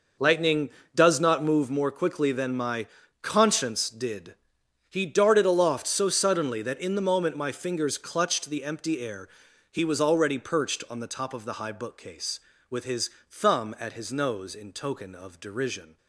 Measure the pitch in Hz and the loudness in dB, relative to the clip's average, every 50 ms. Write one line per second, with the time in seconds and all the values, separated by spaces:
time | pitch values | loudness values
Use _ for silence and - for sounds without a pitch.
0 | _ _ _ _ 131 151 165 156 165 160 156 151 147 127 - - - _ _ - | _ _ _ _ 4 4 4 4 2 2 2 2 0 -4 -8 -18 -20 _ _ 6
1 | 160 175 156 135 170 165 160 135 151 156 156 151 143 117 139 143 143 139 135 - | 6 6 6 6 4 4 4 4 2 2 2 2 2 0 0 0 0 -2 -2 0
2 | 180 175 - - 151 139 131 123 135 127 127 127 123 120 117 117 107 _ - - | -2 -2 0 0 0 0 0 0 -2 -2 -2 -2 -2 -2 -4 -4 -6 _ -14 -20
3 | _ _ _ _ - - - 214 220 214 208 - 139 120 110 - - - 110 113 | _ _ _ _ -10 0 4 6 6 6 4 0 -2 -2 -4 -4 -6 -6 -6 -6
4 | 127 120 107 98 85 - - _ _ _ _ _ _ _ _ _ _ _ - 190 | -6 -6 -6 -8 -12 -18 -20 _ _ _ _ _ _ _ _ _ _ _ -4 -4
5 | 190 156 - 196 202 214 220 208 190 185 180 175 180 165 139 120 - - - - | -4 0 2 4 6 8 6 6 6 6 4 6 4 4 2 0 -2 -4 0 0
6 | 202 185 175 - - 196 190 170 156 131 117 110 107 123 135 - 175 185 196 202 | 0 0 2 2 2 2 2 2 0 -2 -2 -4 -4 -4 -4 -4 -4 -2 -2 0
7 | 196 185 185 185 175 160 143 147 147 143 127 - - 180 180 160 151 139 - - | 2 2 2 2 0 -2 -2 -2 -6 -6 -6 -6 -6 -4 -2 -2 -2 -2 -2 -6
8 | - - - 165 175 170 - - - 139 151 143 131 147 160 151 - 160 160 127 | -10 -4 -2 -2 0 0 -2 -6 -4 -6 -8 -6 -6 -8 -8 -6 -4 -4 -4 -4
9 | 120 113 104 95 95 _ - - - _ _ _ _ _ _ 156 165 160 151 127 | -4 -8 -8 -12 -14 _ -20 -20 -20 _ _ _ _ _ _ -2 0 0 2 2
10 | 151 147 165 165 160 143 139 131 - - 170 160 131 110 - - - - 120 120 | 4 4 4 4 4 2 0 -4 -4 -2 -2 -2 0 -2 -4 -8 -8 -12 -10 -10
11 | 117 110 - - 131 127 - 120 107 120 107 - 107 110 104 101 120 110 - - | -10 -10 -8 -8 -8 -8 -8 -10 -8 -10 -8 -8 -8 -10 -8 -10 -12 -12 -12 -16
12 | - 104 85 - - - - - _ _ _ _ _ _ 123 123 - 127 127 117 | -18 -18 -14 -8 -8 -8 -8 -8 _ _ _ _ _ _ -8 -8 -6 -6 -4 -4
13 | 110 - - - _ _ - - - 214 175 127 110 107 107 - 117 113 - 117 | -4 -6 -8 -18 _ _ -10 2 2 2 4 2 -2 -8 -10 -10 -12 -12 -10 -12
14 | 110 104 127 143 143 135 113 98 95 92 92 104 104 101 90 - - 139 135 - | -10 -6 -4 -2 -2 -2 -2 -4 -8 -12 -14 -14 -16 -14 -14 -8 -6 -6 -6 -8
15 | 104 92 92 87 92 95 87 _ - 104 98 120 135 123 104 101 82 78 78 _ | -10 -16 -14 -16 -18 -18 -18 _ -14 -10 -6 -4 -4 -4 -6 -10 -14 -20 -20 _
16 | _ | _